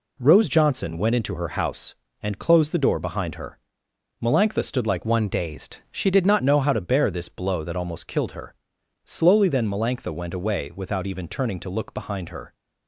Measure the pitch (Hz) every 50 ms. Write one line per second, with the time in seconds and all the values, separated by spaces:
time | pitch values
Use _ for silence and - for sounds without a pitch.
0 | _ _ _ - 120 135 175 214 220 147 - 247 156 151 131 - 98 80 80 82
1 | 98 113 120 123 104 - 90 80 87 82 - 104 87 76 71 - - - - _
2 | _ _ _ _ - 107 101 - - - 170 165 156 151 - 156 135 117 92 78
3 | 82 87 - 104 92 85 - - 76 - - _ _ _ _ _ _ _ _ _
4 | _ _ _ _ 120 117 127 165 214 214 - - - - - 127 113 110 95 90
5 | - 110 117 113 107 98 - 98 87 80 76 - - - - - _ _ - -
6 | - 196 170 196 170 196 208 196 127 139 143 147 131 143 131 107 90 - 123 147
7 | 143 104 85 87 85 - _ - 92 95 92 85 80 85 85 90 90 87 85 -
8 | - - - 151 127 101 - 82 62 - _ _ _ _ _ _ _ _ _ _
9 | _ - - - 160 170 202 220 208 180 135 127 113 104 98 101 110 120 127 -
10 | - - 78 80 87 85 87 90 90 107 101 82 71 73 85 95 95 - 104 95
11 | 90 98 87 87 87 82 - - 131 117 95 90 - 92 92 110 110 - _ -
12 | - - 101 95 92 87 92 69 58 - _ _ _ _ _ _ _